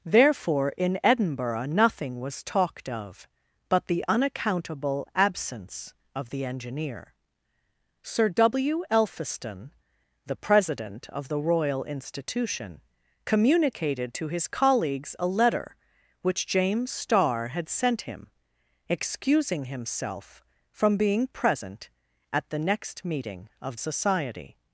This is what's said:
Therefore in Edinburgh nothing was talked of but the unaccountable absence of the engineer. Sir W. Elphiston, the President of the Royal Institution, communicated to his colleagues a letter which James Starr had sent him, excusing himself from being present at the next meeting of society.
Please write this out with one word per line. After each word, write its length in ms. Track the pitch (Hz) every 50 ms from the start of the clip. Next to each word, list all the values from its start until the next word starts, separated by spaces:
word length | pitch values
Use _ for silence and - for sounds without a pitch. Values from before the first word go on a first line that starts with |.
| _
Therefore 680 | 165 170 226 269 294 294 - - 175 151 139 135 139 -
in 220 | - 180 180 185 - -
Edinburgh 600 | 208 254 240 214 170 143 123 127 120 113 113 123
nothing 540 | 143 151 196 220 226 - - - 127 127 123
was 240 | 123 139 - - -
talked 460 | - - 202 185 165 - - _ -
of 380 | 120 113 104 98 90 - - _ _ _ _ _ _ _ _ _
but 160 | 185 180 _
the 180 | - 175 165 -
unaccountable 1000 | - 196 233 269 277 _ - - 220 185 180 - - 156 139 143 139 139 139 - - _
absence 760 | 180 196 202 180 - - - 127 110 92 - - - - - _ _ _ _ _
of 140 | 135 135 -
the 140 | - 135 135
engineer. 720 | 127 127 131 120 123 123 147 160 143 120 90 85 _ _ _ _ _ _ _ _ _ _ _ _ _ _ _ _ _ _ _
Sir 260 | _ - - - 220
W. 560 | 208 170 - 226 226 233 269 262 285 311 330 359 -
Elphiston, 840 | 220 226 220 - - - 151 - - - - 117 98 92 107 143 _ _ _ _ _ _ _ _ _ _ _
the 100 | - 131
President 720 | - - - 208 208 185 - 143 - 113 104 98 113 - -
of 180 | - 143 139
the 120 | 131 151 147
Royal 440 | 147 165 170 165 156 143 139 135 -
Institution, 1000 | - 147 135 - - - 143 - - - 247 247 - - - 113 95 82 - _ _ _ _ _ _ _ _ _
communicated 880 | - 214 208 214 247 320 349 320 269 _ - 170 151 139 123 123 120 -
to 120 | - 165
his 200 | 151 165 175 170
colleagues 680 | - - - 269 269 269 240 175 143 139 135 147 - - -
a 80 | 185
letter 480 | 180 190 208 233 240 180 117 - - - _ _ _ _ _ _ _ _ _
which 260 | - 185 180 - -
James 440 | - - 196 185 190 208 233 254 247
Starr 580 | - - - - 233 202 170 135 120 117 117 117
had 200 | 127 175 160 -
sent 320 | - - - 247 240 -
him, 280 | - - 101 - - - _ _ _ _ _ _ _ _ _ _ _ _
excusing 760 | 175 - - - - - - 262 285 311 285 - 185 147 135
himself 760 | 123 139 127 117 - - - 139 107 98 98 - - - - _ _ _ _ _ _
from 260 | _ - 214 214 208
being 300 | 185 214 202 202 220 254
present 640 | - _ - - 220 147 - - 92 98 - - - _ _ _ _ _ _ _ _ -
at 160 | 151 - _
the 100 | - 151
next 460 | 156 180 202 - - - - - -
meeting 440 | 175 160 143 120 110 95 90 98 110 _ _
of 160 | - 131 123
society. 800 | - - 156 147 - - 202 190 180 147 127 104 - 73 69 - _ _ _